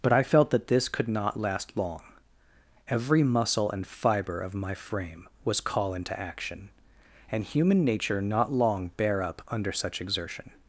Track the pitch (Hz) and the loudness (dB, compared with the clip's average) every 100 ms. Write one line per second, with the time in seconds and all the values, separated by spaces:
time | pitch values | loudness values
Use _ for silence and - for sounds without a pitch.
0 | 123 120 135 156 147 120 - 123 - - | 6 4 6 4 6 2 2 2 2 -4
1 | 117 107 104 - 104 95 - - 92 80 | -2 -2 -2 -2 -4 -4 -6 -4 -4 -6
2 | - - _ _ _ _ _ _ - 120 | -16 -20 _ _ _ _ _ _ -4 -2
3 | 127 156 139 120 113 - 104 98 95 - | 4 4 6 4 2 0 -2 -2 -8 0
4 | 120 104 95 87 92 98 95 98 - 104 | 2 2 -2 -6 -6 -6 -6 -8 -6 -6
5 | 87 82 - _ - 104 - 117 98 92 | -6 -12 -20 _ -2 -2 -2 -2 -2 -4
6 | 90 - 92 - - 85 98 _ - - | -6 -6 -8 -8 -10 -12 -16 _ -20 -20
7 | - - - 110 101 143 175 196 139 107 | -20 -20 -6 -6 -2 2 4 4 4 0
8 | - 101 101 107 120 131 117 98 90 - | -2 -2 0 0 2 2 2 2 -4 -2
9 | 107 98 90 - - 113 101 - 92 - | 0 0 -2 -6 -8 -4 -4 -4 -6 -6
10 | 92 95 82 - - - | -6 -6 -6 -12 -16 -20